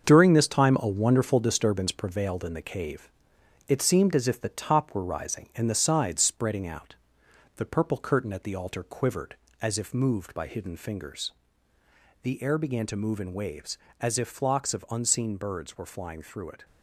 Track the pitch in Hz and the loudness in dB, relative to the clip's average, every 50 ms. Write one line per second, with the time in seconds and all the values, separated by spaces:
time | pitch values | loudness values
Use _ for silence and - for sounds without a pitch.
0 | _ - 147 160 180 185 165 151 143 - - 143 135 135 131 123 - 110 98 98 | _ 10 10 10 10 10 8 6 4 4 4 4 6 6 6 4 2 -2 -2 0
1 | 107 117 127 131 127 - 139 120 110 117 - - - 107 101 95 92 90 - - | 2 4 4 4 4 4 2 4 4 4 2 2 2 2 2 2 -2 -4 -4 -4
2 | - 98 87 101 101 98 90 90 87 82 82 80 - - - 98 85 76 71 - | -8 -6 -4 -4 -4 -4 -4 -6 -6 -8 -8 -8 -10 -8 -8 -6 -6 -6 -8 -12
3 | - _ _ _ _ _ _ _ _ _ _ _ _ - 139 135 - - 180 185 | -16 _ _ _ _ _ _ _ _ _ _ _ _ 0 0 2 2 4 4 6
4 | 196 190 165 143 117 123 117 - - - _ - - - 160 156 143 - - 101 | 4 4 4 2 2 0 -2 -2 -6 -8 _ -8 0 2 2 2 2 0 -6 -6
5 | 90 90 82 - - - - - - _ _ - 113 113 107 - - - 160 160 | -4 -4 -6 -6 -6 -8 -10 -10 -12 _ _ -2 -2 0 0 0 2 2 2 2
6 | 135 90 - - - - - _ 120 110 104 101 95 85 80 73 - _ - _ | 0 -2 0 0 0 0 0 _ -4 -4 -2 -4 -6 -8 -10 -12 -14 _ -20 _
7 | _ _ _ _ _ _ _ _ _ _ _ - 113 - - 160 160 - 143 - | _ _ _ _ _ _ _ _ _ _ _ -10 -10 -2 0 0 0 0 -4 -6
8 | - - 147 127 - 107 98 92 - 104 95 92 90 90 - 95 87 _ - - | -2 -2 -2 0 0 -4 -8 -8 -8 -8 -8 -8 -8 -8 -10 -10 -12 _ -6 -2
9 | - 127 107 87 65 _ - _ _ _ _ _ - 110 101 107 95 - - 123 | -2 -2 -2 -4 -12 _ -16 _ _ _ _ _ -6 -4 -4 -4 -6 -6 -4 -2
10 | 131 131 120 98 87 - - 85 80 - - 110 92 95 85 - - 117 104 92 | 0 0 0 -2 -6 -8 -10 -10 -8 -8 -8 -10 -8 -8 -12 -10 -8 -8 -8 -8
11 | - 69 - - - - _ _ _ _ _ _ _ _ _ _ _ _ _ _ | -10 -12 -12 -12 -12 -12 _ _ _ _ _ _ _ _ _ _ _ _ _ _
12 | _ _ _ _ - 123 131 - 127 135 151 156 156 139 127 117 110 107 110 101 | _ _ _ _ -8 -6 -6 -4 -4 -4 -2 -2 -2 -4 -2 -4 -4 -4 -4 -4
13 | 104 110 110 101 98 92 90 98 104 90 73 73 - - - _ _ _ _ _ | -2 -4 -4 -4 -6 -8 -6 -6 -6 -6 -8 -10 -12 -14 -14 _ _ _ _ _
14 | - 120 117 127 117 - - - 139 131 135 139 - - - 98 - - 113 117 | -4 -2 -2 -2 -4 -6 -6 -4 -2 0 0 0 -2 -4 -8 -8 -8 -6 -6 -4
15 | 120 - - - 117 110 104 92 101 101 95 87 73 - - - 90 - - - | 0 0 0 0 -2 -4 -4 -6 -6 -6 -6 -8 -8 -12 -14 -14 -14 -12 -12 -12
16 | 90 85 80 80 78 - - 107 90 76 - - - _ _ _ | -10 -10 -10 -12 -14 -12 -12 -10 -10 -10 -12 -16 -20 _ _ _